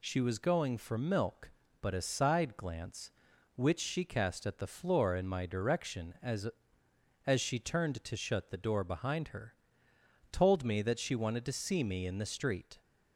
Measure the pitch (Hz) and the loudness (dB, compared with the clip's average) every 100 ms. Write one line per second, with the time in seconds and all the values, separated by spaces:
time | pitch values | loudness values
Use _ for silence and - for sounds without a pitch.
0 | - 135 123 110 175 175 143 117 - 113 | 0 2 2 2 2 2 2 -2 -2 -2
1 | 151 190 95 - - - _ _ 104 92 | 2 2 2 -4 -20 -20 _ _ -2 -2
2 | - - 139 170 151 - 92 82 92 - | -4 2 4 4 0 -4 -6 -6 -8 -10
3 | - _ _ _ _ - 135 175 - - | -16 _ _ _ _ 0 2 2 -2 -4
4 | 180 123 92 - 104 - 95 - 175 175 | -2 0 0 0 -6 -4 -8 -6 0 4
5 | 101 90 92 92 90 92 107 175 - 95 | 4 2 0 -2 -2 -2 0 0 -2 -8
6 | 85 - 156 107 107 - _ _ _ _ | -10 -8 -4 -2 -4 -10 _ _ _ _
7 | _ _ - 131 - 123 - 170 160 123 | _ _ 2 2 2 -4 -2 0 0 -4
8 | - 113 - 107 - 95 110 107 92 87 | -6 -6 0 -2 -2 -4 0 0 0 -4
9 | 131 156 147 139 110 _ _ _ _ _ | -2 -2 -4 -10 -12 _ _ _ _ _
10 | _ _ _ - 185 190 123 104 104 117 | _ _ _ 6 8 8 4 2 2 0
11 | - 123 110 117 123 - - 185 110 92 | 0 0 2 0 -2 -6 -2 0 0 0
12 | 92 98 107 - 139 90 - - _ _ | -2 -2 -4 -2 -2 -2 -6 -20 _ _
13 | _ | _